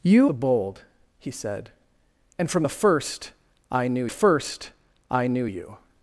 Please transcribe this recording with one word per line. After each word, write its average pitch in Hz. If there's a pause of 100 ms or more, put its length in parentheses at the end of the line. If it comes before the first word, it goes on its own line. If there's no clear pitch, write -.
"You 233
the 165
Bold," 117 (380)
he 143
said, 107 (680)
"and 175
from 170
the 143
first - (380)
I 123
knew 127
first - (380)
I 127
knew 123
you. 95 (260)